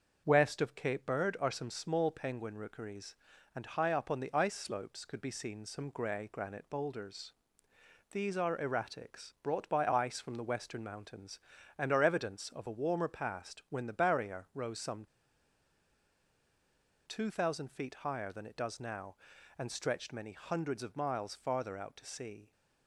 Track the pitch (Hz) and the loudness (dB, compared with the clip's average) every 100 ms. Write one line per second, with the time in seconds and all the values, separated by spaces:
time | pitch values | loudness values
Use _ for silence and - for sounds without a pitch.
0 | _ _ 151 147 143 - 147 - 139 135 | _ _ 8 8 8 4 0 0 0 0
1 | - 131 190 185 135 - 123 - - 160 | 0 2 2 2 0 0 -6 -6 0 2
2 | 160 - 135 123 113 104 107 - 107 101 | 2 0 -6 -4 -6 -6 -8 -8 -8 -8
3 | - - - - - 127 113 - 165 156 | -12 -18 -20 -20 -12 -10 -6 0 2 2
4 | - 139 - 147 190 - - 101 104 - | 0 -2 2 2 2 0 -4 -4 -4 -12
5 | - 113 135 - 117 104 107 - 143 - | -10 -6 -6 -6 -6 -6 -10 -8 -6 -2
6 | 113 104 107 - 98 101 - 151 143 120 | 0 0 -2 -4 -4 -6 -6 -4 -2 -4
7 | 101 - - _ _ _ _ _ - - | -8 -10 -14 _ _ _ _ _ -20 -20
8 | _ 202 202 185 175 165 143 123 - - | _ -2 0 2 2 2 2 0 0 -10
9 | - - - _ 139 151 - 151 - 123 | -14 -14 -18 _ 0 0 2 4 6 6
10 | 123 - - 120 117 120 - 120 107 104 | 4 -2 -6 -4 0 -2 -2 -6 -6 -8
11 | 98 104 98 - - - - - 135 135 | -10 -14 -12 -16 -18 -20 -16 -2 4 8
12 | 151 170 107 98 - - 123 110 151 175 | 8 6 0 -6 -8 -6 -6 0 2 2
13 | 165 - 127 92 - - _ 135 120 104 | 2 0 -2 -2 -10 -18 _ -4 -4 4
14 | 180 151 101 92 92 135 117 110 - 110 | 6 6 2 -4 -8 -4 -4 -4 -6 -6
15 | 107 _ _ _ _ _ _ _ _ _ | -10 _ _ _ _ _ _ _ _ _
16 | _ _ _ _ _ _ _ _ _ _ | _ _ _ _ _ _ _ _ _ _
17 | - - 220 - 165 156 135 - 131 - | -10 -2 0 4 2 2 -6 -4 -6 -2
18 | 147 131 101 101 107 110 117 - 120 104 | -4 -2 -4 -6 -10 -4 -4 -2 -4 -4
19 | 98 - - - - - 123 - 135 120 | -6 -14 -20 -20 -18 -8 -6 -2 0 0
20 | - 120 107 98 - 170 151 120 117 147 | -2 -8 -8 -12 -2 0 0 -2 -4 -2
21 | 147 120 104 - - 127 113 98 104 - | 0 0 -2 -4 0 0 0 -6 -8 -10
22 | - - 120 104 107 _ _ _ | -12 -10 -10 -10 -18 _ _ _